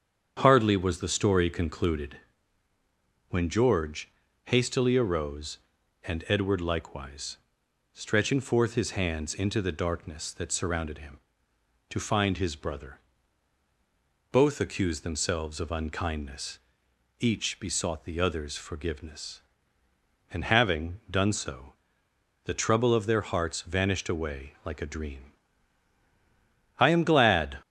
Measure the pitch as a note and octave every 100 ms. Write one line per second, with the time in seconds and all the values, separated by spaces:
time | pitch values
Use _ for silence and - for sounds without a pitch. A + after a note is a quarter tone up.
0 | _ _ _ - C3+ C3 A2 G2 F#2 E2+
1 | F#2 - G#2+ F#2 F2 - E2 - F2+ D#2
2 | D2 - _ _ _ _ _ _ _ _
3 | _ _ _ F#2 E2+ G2+ B2+ F#2 D#2 D2+
4 | - _ _ _ - B2 B2 C#3 B2+ B2+
5 | A2 E2 D2 D2 D2+ - _ _ _ _
6 | - E2 - G#2 G2 F#2+ E2+ E2+ - C#2+
7 | C#2 C#2 - - _ _ _ _ _ -
8 | - G#2+ G#2 C#3 - A#2+ A2+ - F#2 -
9 | F2+ D#2+ D2+ - G2 A2 F#2 D2+ F2 E2+
10 | - D#2 - - E2+ - F2+ E2+ D#2 D2+
11 | D2 C2+ _ _ _ _ _ _ _ -
12 | - G#2+ G2+ F2+ F#2 D2+ E2 D2 C#2+ -
13 | _ _ _ _ _ _ _ _ _ _
14 | _ _ _ A#2+ D3 - F2+ - F#2 D#2+
15 | E2+ D#2+ - E2+ D#2 D2+ D#2+ D#2+ D#2+ -
16 | E2+ D#2 C#2 C#2 - - _ _ _ _
17 | _ _ A#2+ G2 - - F#2+ - F2+ D#2
18 | - E2 F2+ D#2+ D2 - - D#2 E2+ D2+
19 | E2+ D2+ - - _ _ _ _ _ _
20 | _ _ _ F2 D#2 A2+ A2 D#2+ E2+ F2+
21 | - F#2+ G2+ G#2 - B1+ C2+ _ _ _
22 | _ _ _ _ - F2 - A2+ A#2+ A#2
23 | G2+ A2 - F#2 E2 - - F#2+ F#2+ F#2
24 | - E2+ D#2 C#2 C#2 - - D#2 D2+ D#2
25 | D2+ C2+ C2+ _ _ _ _ _ _ _
26 | _ _ _ _ _ _ _ - C3 E3+
27 | D#3+ D3+ A2+ F2+ C#2+ C#2+ _